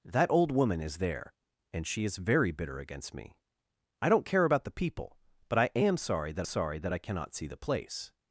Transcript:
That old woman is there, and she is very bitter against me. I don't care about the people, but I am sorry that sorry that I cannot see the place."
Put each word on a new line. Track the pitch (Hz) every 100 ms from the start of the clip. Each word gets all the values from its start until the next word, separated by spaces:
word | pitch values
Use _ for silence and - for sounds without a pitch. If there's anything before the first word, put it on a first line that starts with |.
That | 90 104 175
old | 165 170
woman | 131 127 85
is | 78 76
there, | 90 69 - _ _ _ _
and | 87
she | 82 -
is | 107 92
very | 90 151 104
bitter | 76 78 67
against | 69 71 -
me. | 67 53 - _ _ _ _ _ _
I | 143
don't | 220
care | - 190
about | 165 143
the | -
people, | - 180 - - - _ _ _
but | 113
I | 123
am | - 202 180
sorry | - 87 76
that | 76
sorry | 85 - 80 78
that | 87
I | 90
cannot | - 92 71
see | - 73
the | 65
place." | - 117 - - - _ _